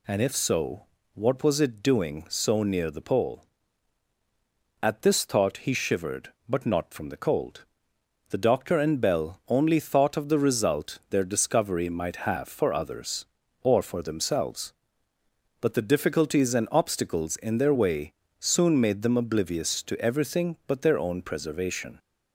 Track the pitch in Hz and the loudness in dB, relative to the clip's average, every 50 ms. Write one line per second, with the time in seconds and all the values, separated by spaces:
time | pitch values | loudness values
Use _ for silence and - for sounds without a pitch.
0 | _ - 101 101 117 139 - - - - 104 82 76 62 - - _ _ _ _ | _ -4 -2 0 0 -2 -2 -4 -2 0 0 0 0 -4 -8 -12 _ _ _ _
1 | _ _ _ 101 104 120 131 131 - 151 139 147 151 131 113 101 - 135 127 110 | _ _ _ 0 0 0 0 2 0 0 2 2 0 0 -2 -2 2 2 2 2
2 | 87 76 73 - - - - - - - 110 107 107 101 95 90 85 80 73 78 | 2 -2 -6 -10 -10 -8 -6 -4 0 0 2 2 2 0 0 0 -2 -2 -6 -8
3 | - - 131 123 92 67 58 - _ _ _ _ _ _ _ _ _ _ _ _ | -4 0 0 0 0 -2 -6 -12 _ _ _ _ _ _ _ _ _ _ _ _
4 | _ _ _ _ _ _ _ _ _ _ _ _ _ _ _ _ - 110 107 _ | _ _ _ _ _ _ _ _ _ _ _ _ _ _ _ _ -2 -2 -2 _
5 | - 196 196 - - - - 110 98 98 - - - 143 127 - - - 120 87 | 2 2 2 2 -2 2 4 4 4 4 0 -4 -6 -4 -4 -4 -2 -2 -2 -2
6 | 85 73 65 65 - - _ _ _ - 123 139 - 123 98 82 - _ - - | -2 -6 -8 -8 -12 -16 _ _ _ -4 -4 -2 0 0 0 0 0 _ -12 -12
7 | 78 71 - - - 160 135 87 65 62 _ - - _ _ _ _ _ _ _ | -12 -12 -10 -4 -2 0 0 0 -2 -6 _ -20 -20 _ _ _ _ _ _ _
8 | _ _ _ _ _ _ - 98 98 113 123 131 _ - 180 156 147 156 156 127 | _ _ _ _ _ _ -6 2 4 4 2 2 _ 0 0 2 2 2 2 2
9 | 110 98 87 80 78 80 95 _ _ - 117 135 151 160 165 156 - - - 139 | 2 2 2 2 -2 -4 -8 _ _ 0 2 2 4 4 2 2 0 2 2 4
10 | 139 147 - 160 147 143 156 147 143 139 127 117 107 87 78 73 76 - - - | 4 4 2 -4 -2 0 2 2 4 2 2 2 2 0 0 0 -6 -10 -16 -18
11 | _ _ - 98 95 90 101 95 - - - 117 107 101 92 85 87 87 85 87 | _ _ 0 0 0 0 0 -2 0 2 2 0 2 2 -2 -2 -2 -2 -4 -4
12 | 87 90 87 - - 110 92 71 65 - - - 156 131 80 78 - - 62 57 | -6 -6 -6 -4 -4 -4 -4 -4 -6 -12 -4 -2 -2 0 0 -2 -4 -4 -8 -10
13 | - - - - - _ _ _ _ _ _ _ - 127 127 101 87 - - 87 | -8 -8 -10 -10 -10 _ _ _ _ _ _ _ 2 2 2 2 2 -2 -8 -6
14 | 80 80 78 80 - - 156 135 82 60 55 - - - _ _ _ _ _ _ | -6 -6 -6 -6 -4 -2 -2 -2 -2 -4 -6 -10 -12 -14 _ _ _ _ _ _
15 | _ _ _ _ _ _ _ _ _ _ _ _ - 117 - 123 107 101 143 143 | _ _ _ _ _ _ _ _ _ _ _ _ -2 0 0 0 2 2 2 2
16 | - 180 139 165 156 143 - 147 135 120 123 120 113 - - 156 170 - - - | 2 2 2 2 2 4 4 2 2 4 2 0 0 2 2 0 2 0 -4 -4
17 | 113 - - 82 80 80 - - - 113 113 113 135 147 143 123 107 90 80 73 | -4 -2 -2 -4 -2 -4 -6 -6 -4 -4 -2 2 2 2 4 4 2 2 2 -2
18 | 73 76 _ _ _ _ _ _ - - - - 175 170 160 135 117 107 104 101 | -6 -10 _ _ _ _ _ _ -4 -2 2 2 4 4 4 4 4 2 0 0
19 | 107 120 123 123 120 113 110 107 95 87 87 82 78 - - - - - - - | 0 0 0 0 0 0 0 0 0 0 -4 -4 -4 -4 -6 -6 -6 -8 -6 -2
20 | 101 117 123 151 147 131 - 175 175 175 160 _ _ - 139 131 - 160 151 - | -2 -2 0 0 -4 -2 -2 -2 -2 -2 -6 _ _ -6 -6 0 2 2 2 2
21 | 80 90 87 90 90 - - 76 76 80 73 82 92 90 - - - 64 60 - | 0 -4 -4 -6 -6 -8 -8 -8 -6 -8 -4 -4 -4 -4 -4 -8 -10 -12 -16 -20
22 | _ _ _ _ _ _ | _ _ _ _ _ _